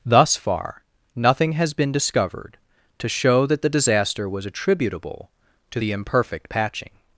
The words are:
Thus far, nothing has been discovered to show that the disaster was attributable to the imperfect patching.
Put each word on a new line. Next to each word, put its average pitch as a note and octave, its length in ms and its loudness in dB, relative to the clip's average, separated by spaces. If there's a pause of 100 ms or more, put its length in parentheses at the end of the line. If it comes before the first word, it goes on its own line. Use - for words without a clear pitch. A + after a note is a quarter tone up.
Thus B2 300 6
far, - 460 -6 (340)
nothing C3 380 2
has D#3 200 -2
been C#3 180 0
discovered - 640 -2 (400)
to - 100 -6
show B2+ 380 2
that D3 160 0
the D3+ 80 0
disaster G#2+ 580 0
was G2 200 -6
attributable A2 840 -4 (400)
to - 100 -6
the A2 140 -2
imperfect G#2 580 -2
patching. - 500 -6 (180)